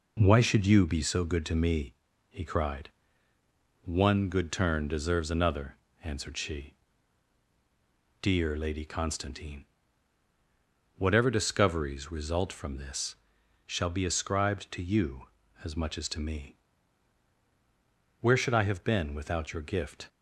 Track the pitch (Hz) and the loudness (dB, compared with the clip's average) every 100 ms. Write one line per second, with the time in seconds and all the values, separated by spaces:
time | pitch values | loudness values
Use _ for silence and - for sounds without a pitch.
0 | _ - 95 113 117 113 95 107 87 80 | _ 4 8 8 6 2 6 6 6 2
1 | 73 90 82 85 80 82 82 80 69 _ | 0 -2 0 -2 0 0 2 0 -4 _
2 | _ _ _ - 85 87 76 71 - _ | _ _ _ -12 -4 -2 -2 -6 -14 _
3 | _ _ _ _ _ _ _ _ 87 85 | _ _ _ _ _ _ _ _ -4 4
4 | 101 101 95 92 85 - 90 78 73 78 | 6 4 2 -2 -2 0 2 2 -2 -4
5 | 78 85 80 82 85 73 67 - _ _ | 0 -2 0 2 2 0 -10 -16 _ _
6 | 80 71 - 76 - 76 69 _ _ _ | -10 -8 -10 -10 -8 -10 -12 _ _ _
7 | _ _ _ _ _ _ _ _ _ _ | _ _ _ _ _ _ _ _ _ _
8 | _ _ 101 90 80 76 78 76 76 - | _ _ 0 2 0 -2 -4 -6 -8 -4
9 | 80 - 71 69 78 71 - _ _ _ | -4 -4 -10 -10 -12 -14 -18 _ _ _
10 | _ _ _ _ _ _ _ _ _ - | _ _ _ _ _ _ _ _ _ -2
11 | 95 107 123 107 - - 101 85 71 69 | 4 4 4 0 0 4 2 2 -4 -6
12 | 71 80 76 85 92 - 76 67 67 - | -8 -8 -2 -2 -2 -6 -8 -8 -10 -8
13 | - - _ _ _ _ - - 90 90 | -10 -12 _ _ _ _ -10 -4 -2 -2
14 | 90 - - 98 101 101 - - 90 107 | -2 -2 -2 0 0 -2 -8 -10 0 0
15 | 76 65 - _ _ _ 85 80 78 - | 0 -6 -18 _ _ _ -8 -4 -4 -6
16 | 78 78 76 78 69 - _ _ _ _ | -8 -6 -6 -6 -10 -20 _ _ _ _
17 | _ _ _ _ _ _ _ _ _ _ | _ _ _ _ _ _ _ _ _ _
18 | _ _ 113 127 - 117 101 95 - 107 | _ _ 2 2 4 2 2 -2 0 0
19 | 76 73 - 82 80 82 78 95 76 - | 0 -6 -4 -4 -4 -8 -4 -4 -4 -10
20 | - _ | -20 _